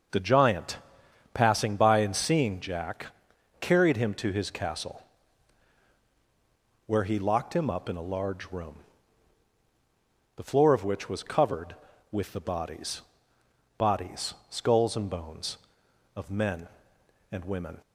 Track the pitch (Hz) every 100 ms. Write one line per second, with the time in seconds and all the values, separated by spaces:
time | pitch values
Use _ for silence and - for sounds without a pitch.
0 | _ 110 95 135 131 87 - - - -
1 | _ _ _ - 113 107 110 98 110 107
2 | 104 95 - 160 120 92 92 85 82 -
3 | - _ _ _ _ _ - 180 180 113
4 | 113 98 107 98 95 - 90 78 87 -
5 | - _ _ _ _ _ _ _ _ _
6 | _ _ _ _ _ _ _ _ - 107
7 | 104 107 98 110 - 175 143 90 - 87
8 | 85 95 98 92 - 92 80 76 - _
9 | _ _ _ _ _ _ _ _ _ _
10 | _ _ _ - - 135 151 127 101 101
11 | - 92 - - 147 80 87 - - _
12 | _ 104 95 101 85 85 80 80 - -
13 | - _ _ _ _ _ _ _ 107 95
14 | 90 - - - _ - 123 113 113 113
15 | 101 90 80 78 - - _ _ _ _
16 | _ - - 101 104 85 82 - _ _
17 | _ _ _ 98 87 95 82 82 _